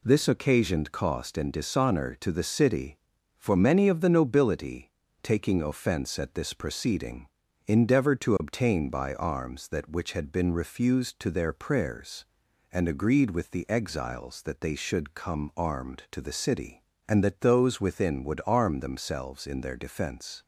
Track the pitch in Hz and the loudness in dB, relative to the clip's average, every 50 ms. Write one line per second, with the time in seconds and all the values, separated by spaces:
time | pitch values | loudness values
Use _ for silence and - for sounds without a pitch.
0 | - 113 135 151 - - 123 - - 143 131 120 107 82 92 78 76 - - - | 6 6 4 6 6 2 0 2 2 4 4 4 4 4 2 0 0 -2 -4 -2
1 | 101 85 67 62 62 - - 80 76 71 67 82 73 - - 139 131 131 98 78 | 0 0 0 -2 -6 -6 -6 -4 -4 -2 -4 -4 -6 -2 0 2 2 2 2 0
2 | 67 64 64 _ - 101 80 85 85 - - - 151 131 104 67 67 69 - _ | -2 -4 -8 _ -4 -2 -2 -2 -4 -4 2 2 2 4 4 0 -6 -8 -14 _
3 | _ _ _ _ _ _ _ _ - - 101 90 95 127 165 196 202 202 180 160 | _ _ _ _ _ _ _ _ -2 2 4 6 6 6 6 6 6 4 4 4
4 | 175 180 170 165 160 123 113 143 139 110 85 69 76 67 62 62 - _ _ _ | 4 4 6 6 4 4 4 4 4 4 0 -2 -6 -10 -12 -12 -16 _ _ _
5 | _ _ _ _ - - 113 104 - - 98 87 76 73 73 - - 104 90 73 | _ _ _ _ 0 0 0 0 2 2 2 2 2 -2 -6 -2 -2 -2 0 0
6 | 65 - - - 71 - _ 85 78 - - _ - 76 - - - 131 101 80 | -2 -4 -6 -6 -8 -6 _ -6 -6 -6 -8 _ -8 -6 -6 -2 -2 -2 -2 -2
7 | 67 58 58 60 - _ _ _ _ _ _ _ _ - 107 113 120 104 127 135 | -4 -8 -10 -12 -16 _ _ _ _ _ _ _ _ 2 4 4 6 6 4 4
8 | 127 147 139 - - 127 104 90 80 71 - - 131 120 104 82 76 65 67 67 | 4 2 0 2 2 2 2 2 0 -4 -2 0 2 2 2 2 0 -2 -2 -4
9 | 67 67 65 - 78 85 73 65 64 64 65 71 - - - 76 - - 76 85 | -4 -4 -4 -4 -2 -2 -2 -4 -6 -8 -10 -12 -10 -6 -6 -6 -6 -4 -6 -6
10 | 82 - - 85 76 71 - 92 90 87 85 85 85 - - - 120 123 127 131 | -4 -4 -6 -6 -8 -4 -2 0 0 2 0 -2 -4 -6 -4 -2 0 2 2 2
11 | 123 - - _ - 101 80 92 85 80 - _ - - 151 127 82 67 57 57 | 0 -4 -10 _ -6 -4 -2 0 -2 -2 -4 _ -6 -2 -2 -2 0 -2 -6 -10
12 | - - - - - _ _ _ _ _ _ _ _ _ - 90 87 85 76 67 | -14 -16 -16 -16 -18 _ _ _ _ _ _ _ _ _ -2 0 0 0 0 0
13 | 95 110 131 143 139 104 82 87 82 _ - 90 - - 107 120 107 - - 76 | 2 2 4 4 4 2 0 -4 -6 _ -6 -8 -4 -2 -2 -2 -2 -4 -6 -6
14 | 62 62 62 62 62 62 - - - 76 73 _ - 80 76 - - - 110 90 | -6 -6 -8 -8 -10 -14 -16 -10 -8 -8 -6 _ -4 -4 -4 -4 -4 -2 -2 -2
15 | 76 - _ - - 92 82 76 73 73 _ - 87 82 73 65 64 65 67 - | -2 -4 _ -10 -8 -6 -4 -4 -4 -6 _ -4 -2 -2 -2 -4 -8 -10 -12 -14
16 | - _ - - 65 71 - - - 151 123 - 62 - - _ _ _ _ _ | -18 _ -12 -10 -8 -8 -8 -4 -2 -2 -2 -2 -4 -12 -14 _ _ _ _ _
17 | _ - 110 101 95 101 - _ - 123 120 123 127 127 113 - 101 92 - - | _ 2 2 4 4 4 0 _ 4 6 6 6 4 2 2 0 -2 -2 0 0
18 | 101 85 73 67 67 71 76 69 - 98 113 123 117 92 76 67 67 67 65 64 | 0 0 0 -2 -2 -4 -6 -4 0 0 2 2 2 2 0 -2 -4 -6 -8 -8
19 | - - 80 67 64 65 65 - - 69 69 65 64 65 64 60 - 67 - - | -6 -6 -6 -6 -6 -8 -12 -12 -10 -8 -6 -6 -6 -6 -8 -8 -10 -12 -6 -4
20 | 92 71 62 62 - - - - _ | -4 -4 -4 -10 -14 -16 -16 -16 _